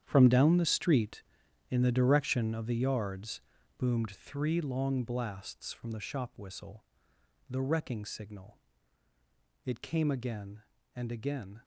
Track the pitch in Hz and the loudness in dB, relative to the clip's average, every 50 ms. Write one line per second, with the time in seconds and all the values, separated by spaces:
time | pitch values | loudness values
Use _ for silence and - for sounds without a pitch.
0 | _ - - 139 127 123 123 123 139 156 175 175 170 - - - - 180 160 123 | _ 4 8 8 8 10 8 8 6 6 6 4 2 0 -2 0 2 4 4 4
1 | 107 107 - - _ _ _ _ _ _ _ _ _ _ 131 123 123 123 120 127 | 4 0 -6 -20 _ _ _ _ _ _ _ _ _ _ 2 2 4 4 4 4
2 | 123 123 143 147 - - - 123 113 110 113 113 110 110 120 117 127 135 135 120 | 4 4 4 4 2 0 -2 0 0 0 -2 -4 -4 -2 -2 0 0 0 0 0
3 | 104 98 95 95 104 110 - - _ _ _ _ _ _ _ - 127 127 120 117 | -2 -4 -6 -8 -10 -10 -12 -14 _ _ _ _ _ _ _ -2 0 0 2 0
4 | 113 101 - - - - - 143 147 156 165 170 156 139 123 131 135 135 135 127 | 0 -2 -6 -14 -18 -10 -4 -2 0 0 0 0 -2 -2 -2 -2 0 0 0 -2
5 | 120 107 120 123 120 107 98 95 - - - _ - - - - - 117 110 107 | -2 -2 -2 -2 -2 -4 -6 -10 -12 -14 -14 _ -14 -14 -12 -10 -8 -6 -6 -6
6 | - - - 139 127 - _ - 104 95 - - 92 90 92 110 _ _ _ _ | -6 -6 -4 -6 -6 -6 _ -12 -12 -12 -12 -12 -12 -14 -14 -16 _ _ _ _
7 | _ _ _ _ _ _ _ _ _ - 123 131 131 135 160 160 151 - 123 107 | _ _ _ _ _ _ _ _ _ -6 -4 -4 0 0 0 -2 -2 -4 -6 -6
8 | 104 - - - 107 104 107 98 95 98 - _ _ _ _ _ _ _ _ _ | -6 -10 -10 -12 -12 -12 -12 -14 -14 -16 -20 _ _ _ _ _ _ _ _ _
9 | _ _ _ _ _ _ _ _ _ _ _ _ _ 131 120 - - - - 160 | _ _ _ _ _ _ _ _ _ _ _ _ _ -6 -6 -6 -6 -2 0 0
10 | 156 147 139 123 113 123 113 104 101 98 101 107 _ _ _ _ _ _ _ 123 | 2 2 0 -2 -4 -6 -6 -6 -8 -10 -12 -14 _ _ _ _ _ _ _ -6
11 | 123 113 120 113 107 139 147 135 101 95 101 110 _ | -6 -6 -6 -4 -4 -4 -4 -4 -8 -10 -14 -16 _